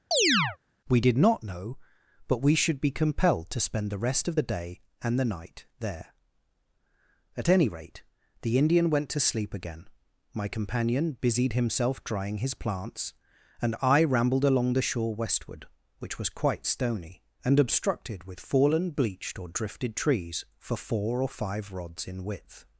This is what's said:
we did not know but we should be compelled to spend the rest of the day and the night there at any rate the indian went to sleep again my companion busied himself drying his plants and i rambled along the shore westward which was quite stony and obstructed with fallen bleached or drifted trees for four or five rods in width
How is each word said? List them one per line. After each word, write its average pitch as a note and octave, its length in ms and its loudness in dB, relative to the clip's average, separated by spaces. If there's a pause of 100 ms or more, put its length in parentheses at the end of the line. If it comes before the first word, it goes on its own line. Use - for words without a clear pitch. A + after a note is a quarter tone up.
(880)
we B2 120 4
did A#2+ 180 4
not G#3 260 4
know F#2 340 -8 (480)
but B2 160 0
we D3 140 6
should D3+ 240 0
be C#3+ 120 2
compelled D3+ 580 2
to A#2+ 100 -4
spend G#2 300 0
the G2 80 -4
rest B2 320 0
of D#3 80 0
the D#3 80 2
day F2+ 360 -6 (220)
and A#2+ 180 0
the C3 60 2
night E2+ 400 -6 (140)
there F#2 340 -6 (1200)
at A#2+ 140 -2
any F3+ 180 6
rate E2 360 -8 (400)
the A#2+ 160 2
indian E3 320 4
went D3 200 0
to D3+ 100 0
sleep - 340 0
again E2 340 -10 (460)
my G#2 120 -2
companion A#2+ 680 0
busied A#2+ 400 2
himself B2 520 0
drying G2+ 320 -4
his B2 160 -2
plants - 600 -4 (440)
and A2+ 220 0
i C#3 240 4
rambled B2+ 400 2
along B2+ 300 2
the C3 80 2
shore A2+ 320 -2
westward - 520 -4 (320)
which - 200 -8
was G#2 100 -2
quite - 380 -2
stony G2+ 560 -2 (200)
and C3+ 160 4
obstructed B2 680 0
with F#2 140 -12
fallen D3+ 520 2
bleached A#2 480 -2
or F2+ 100 -8
drifted A2 480 -4
trees F2+ 480 -2 (140)
for - 180 -4
four A#2 460 -2
or C3 60 -2
five G2+ 440 -6
rods E2+ 340 -6
in F#2 160 -8
width - 440 -10 (120)